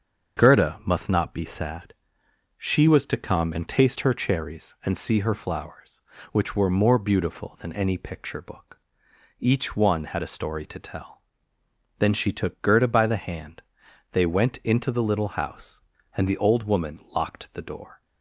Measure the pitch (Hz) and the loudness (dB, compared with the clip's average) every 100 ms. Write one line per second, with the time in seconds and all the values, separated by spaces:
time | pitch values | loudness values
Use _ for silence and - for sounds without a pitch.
0 | _ _ _ - 120 131 78 - - 90 | _ _ _ 6 8 8 4 -2 -2 0
1 | - 92 85 82 80 - 78 82 - - | 2 0 0 -6 -8 -6 -8 -8 -14 -20
2 | _ _ _ _ _ _ - - 156 151 | _ _ _ _ _ _ -4 2 6 4
3 | - - - 87 82 87 85 - 135 - | 2 -6 0 0 0 -2 -2 2 2 2
4 | 135 120 - 85 78 80 - _ - 95 | -2 -2 -2 -2 -4 -12 -16 _ -4 -4
5 | - 110 104 101 - 80 76 - - _ | 0 0 0 -4 -4 -6 -8 -18 -20 _
6 | _ - - 107 - 101 95 92 107 123 | _ -20 -4 -2 0 0 2 4 4 2
7 | 104 98 85 - - - 87 85 95 92 | 2 0 0 -6 -14 -12 -12 -4 -2 -2
8 | - - - 78 - - _ - _ _ | -6 -12 -10 -12 -12 -18 _ -20 _ _
9 | _ _ _ _ 123 131 - - 104 82 | _ _ _ _ 0 0 -2 0 2 2
10 | 76 82 80 - 78 78 78 - - 80 | -2 -6 -6 -6 -6 -6 -10 -14 -12 -14
11 | - - _ _ _ _ _ _ _ _ | -14 -20 _ _ _ _ _ _ _ _
12 | 104 101 104 - 92 - - 110 120 113 | 0 2 -2 -2 -6 -2 2 4 4 2
13 | 110 110 - 82 76 - _ _ _ _ | 2 -2 -4 -10 -10 -20 _ _ _ _
14 | _ 92 85 90 120 - 113 117 131 120 | _ 0 0 2 0 0 -2 -2 0 -2
15 | 110 104 104 - 73 - - - _ _ | 0 -2 -2 -4 -8 -10 -20 -20 _ _
16 | _ - 95 - 104 117 104 98 78 73 | _ -2 0 2 2 0 0 -2 -2 -10
17 | - - 80 - - - 80 78 - - | -6 -4 -4 -8 -14 -12 -10 -12 -14 -20
18 | _ _ | _ _